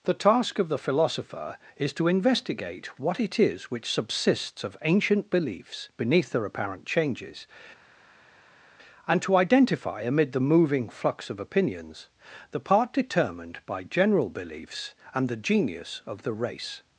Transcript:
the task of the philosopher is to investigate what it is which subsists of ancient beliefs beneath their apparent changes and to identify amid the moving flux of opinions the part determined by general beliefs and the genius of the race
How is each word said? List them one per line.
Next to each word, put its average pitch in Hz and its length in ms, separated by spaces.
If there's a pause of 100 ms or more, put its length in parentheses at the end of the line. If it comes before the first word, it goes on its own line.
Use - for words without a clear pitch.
the 175 120
task 220 420
of 190 100
the 147 120
philosopher 127 800 (180)
is 139 160
to 165 140
investigate 185 920
what 151 220
it 226 180
is 104 280
which - 260
subsists - 720
of 104 180
ancient 196 480
beliefs 143 680
beneath 143 340
their 113 140
apparent 95 400
changes - 640 (1600)
and 170 140
to 190 160
identify 180 640
amid 131 320
the 131 80
moving 139 480
flux - 400
of 101 100
opinions 92 720 (440)
the 135 80
part 226 300
determined 87 760
by 95 160
general 165 480
beliefs 82 640 (180)
and 131 160
the 120 80
genius 110 720
of 107 160
the 120 100
race 107 480 (180)